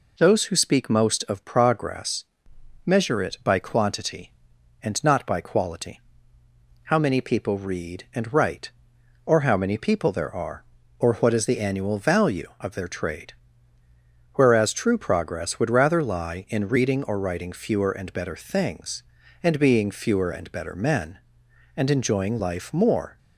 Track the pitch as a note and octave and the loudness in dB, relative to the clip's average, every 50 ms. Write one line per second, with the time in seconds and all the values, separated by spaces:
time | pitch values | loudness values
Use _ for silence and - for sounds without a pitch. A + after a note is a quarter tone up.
0 | _ _ _ - E3 F3+ G#3+ G#3+ - - F#3 - - - D3 C3 - - A2+ A2+ | _ _ _ 4 6 6 6 4 2 0 0 -2 2 2 2 0 2 2 4 4
1 | A2+ G#2+ - - - - G#2 G2 _ - - B2+ A#2+ B2 A#2 - - E2 - - | 4 4 2 -2 -4 -6 -6 -6 _ 0 2 4 4 4 2 0 -4 -8 -8 -8
2 | - - - - - _ _ _ _ - - - - - - - _ - F3+ G3+ | -8 -8 -8 -8 -10 _ _ _ _ -20 -20 -20 -18 -20 -20 -8 _ 2 2 2
3 | - - C3+ G#2 F#2 F#2 - - - A2 G2 F#2 - - - A#2 G#2 G2+ G2 - | 2 2 -2 -2 -2 -4 -6 -4 0 2 2 2 0 0 0 0 0 0 -2 -4
4 | - - - - F2+ _ _ _ _ _ _ _ _ _ _ _ - A2 G2+ - | -8 -10 -10 -10 -16 _ _ _ _ _ _ _ _ _ _ _ -8 -6 -4 0
5 | - D3+ C#3+ B2+ - - G2 F2 - - - A2+ F#2 F2 E2 - - - - _ | 2 2 2 2 0 -2 -4 -4 -4 -2 -2 -2 -2 -2 -6 -10 -12 -14 -14 _
6 | _ - _ - _ _ _ _ _ _ _ _ _ _ - _ _ - D#3+ D#3+ | _ -20 _ -20 _ _ _ _ _ _ _ _ _ _ -20 _ _ 0 0 2
7 | D3+ C#3 C3 C3 - - B2+ G#2 - A2 G2+ G2 G2 G2 F#2 F2+ E2+ E2+ F2+ F2+ | 2 2 0 0 0 0 -2 0 0 -2 -4 -2 -4 -6 -6 -6 -6 -8 -12 -12
8 | - _ - A#2+ A2 A2+ A#2+ D#3 C3 F2+ D2 - - - _ _ _ _ _ _ | -14 _ -8 -8 -6 0 2 2 2 2 -2 -8 -14 -20 _ _ _ _ _ _
9 | _ _ _ _ _ - D#3+ D#3+ C#3 C#3+ G#2+ F#2 G2 G2 G#2 G#2+ - - A3 G#3 | _ _ _ _ _ 2 2 4 4 2 2 2 2 -2 -2 -2 0 -2 -2 0
10 | - A2 F#2 F#2 D#2 - - F#2 E2 D2+ D2+ - - - _ _ _ _ _ _ | 0 -2 -2 -2 -6 -6 -6 -6 -8 -8 -8 -12 -16 -20 _ _ _ _ _ _
11 | - A#2+ A2+ - - A#2 A2+ A#2 - - B2 A#2 G#2 G2+ G2 F#2+ F#2+ G2+ G#2+ G2+ | 2 2 4 4 4 4 4 2 0 0 -2 0 0 -2 -2 -2 -2 -4 -4 0
12 | - D3+ E3+ G#3+ G#3+ D#3+ G2+ E2 - - - _ - F#2+ - G#2 F2+ F2 - - | 2 2 4 4 4 2 0 -2 -8 -10 -14 _ -10 -8 -8 -8 -8 -8 -8 -6
13 | - E2 D#2 D#2+ - - - _ _ _ _ _ _ _ _ _ _ _ _ _ | -6 -6 -6 -8 -12 -20 -20 _ _ _ _ _ _ _ _ _ _ _ _ _
14 | _ _ _ _ _ _ _ - C3+ B2 A#2 A2 A2 - - - - A#3 A#3+ A3 | _ _ _ _ _ _ _ 4 6 6 6 6 4 0 -2 -2 0 0 0 0
15 | - - G2 F2 E2 - F2+ E2 E2+ - - - A#2 A2 A#2 B2 C3+ D3+ E3+ E3+ | 0 0 0 0 0 -4 -8 -8 -6 -8 -2 -2 -2 2 4 4 4 4 2 0
16 | D3+ A2+ F#2+ F2 E2 E2 E2+ F#2 F#2+ _ A#2+ G#2+ G2+ G2 B2 B2 C3 C3 C3+ C3+ | -2 -2 -4 -4 -4 -6 -8 -10 -8 _ -4 -4 -2 0 2 2 2 2 0 -2
17 | C#3 - G#2+ G2+ G2 F#2+ F2 E2+ F2 F2+ F2 - - - A2 G2+ G2 G2 F#2+ - | -2 -4 -4 -2 -2 -4 -4 -4 -6 -8 -10 -12 -4 -2 0 0 0 0 -2 -4
18 | F#2+ F2+ - F#2 F2 F2+ D#2+ - - - - G3 F3+ A#2 D#2 - - - - - | -8 -8 -8 -8 -6 -6 -8 -12 -12 -4 -2 -2 -2 -2 -6 -8 -12 -12 -12 -12
19 | _ _ _ _ _ - _ _ - E3+ D#3+ C#3 D3 C3+ B2 A2 G#2 G2+ - - | _ _ _ _ _ -20 _ _ 0 0 2 4 4 4 4 4 2 0 -4 -4
20 | - B2 G#2 F#2+ F#2 F2 D2+ - F2 - - F2 E2 E2 E2+ F2 A2 D3 D#3 A2+ | -2 0 0 0 0 -2 -4 -8 -12 -10 -10 -10 -10 -8 -8 -4 -2 -2 -2 -2
21 | E2 D#2+ - - _ _ _ _ _ _ _ _ _ _ _ - C3 C3+ D3 C3+ | -4 -8 -14 -20 _ _ _ _ _ _ _ _ _ _ _ -4 0 0 0 0
22 | A#2 - A2 G2 F#2+ G2+ A#2+ A#2 F#2+ F2+ F2 F2+ - - - D#3+ G#3+ A#3+ D3+ E2+ | 0 0 0 0 0 -2 -2 -2 -4 -4 -4 -6 -8 -6 -2 0 2 2 2 0
23 | - - - _ _ _ _ | -4 -8 -16 _ _ _ _